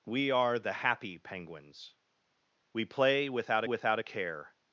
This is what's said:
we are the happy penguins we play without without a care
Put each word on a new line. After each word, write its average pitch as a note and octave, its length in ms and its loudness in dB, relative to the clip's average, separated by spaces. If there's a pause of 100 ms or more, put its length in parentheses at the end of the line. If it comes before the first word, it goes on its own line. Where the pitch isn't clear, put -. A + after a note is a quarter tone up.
we C3+ 260 0
are B2 260 4
the G#2+ 160 -2
happy A2+ 460 0
penguins D#2+ 720 -14 (800)
we A2+ 140 -2
play C#3 420 2
without A#2 360 0
without A2+ 360 0
a A2+ 40 -4
care E2+ 540 -6 (160)